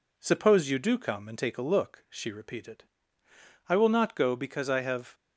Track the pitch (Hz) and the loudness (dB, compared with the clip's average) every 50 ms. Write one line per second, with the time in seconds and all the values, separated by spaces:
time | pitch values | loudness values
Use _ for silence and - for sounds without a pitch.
0 | _ _ _ _ - - 170 - - 214 208 190 151 135 139 131 131 214 247 233 | _ _ _ _ -2 -2 -2 4 6 6 6 6 4 0 -2 0 0 0 -2 0
1 | - - 107 104 104 107 113 - 135 120 - - 123 143 196 190 107 - - _ | -2 -6 -6 -6 -8 -12 -6 -4 -4 -4 -4 -4 -4 0 0 0 -2 -4 -12 _
2 | _ _ - - - 117 101 104 110 - 127 113 101 113 110 - _ _ _ _ | _ _ -16 -10 -10 -10 -10 -10 -12 -12 -12 -12 -12 -14 -20 -20 _ _ _ _
3 | _ _ _ _ _ _ - - - - - _ _ - 175 202 226 220 220 233 | _ _ _ _ _ _ -20 -20 -20 -20 -20 _ _ 0 2 4 4 4 4 2
4 | 226 - - - 139 127 127 123 139 135 - 151 135 135 135 131 127 131 127 123 | 0 0 0 0 0 0 0 -2 -6 -6 -6 -6 -2 0 -2 -2 0 -2 -6 -6
5 | 120 - - _ _ _ _ | -8 -12 -20 _ _ _ _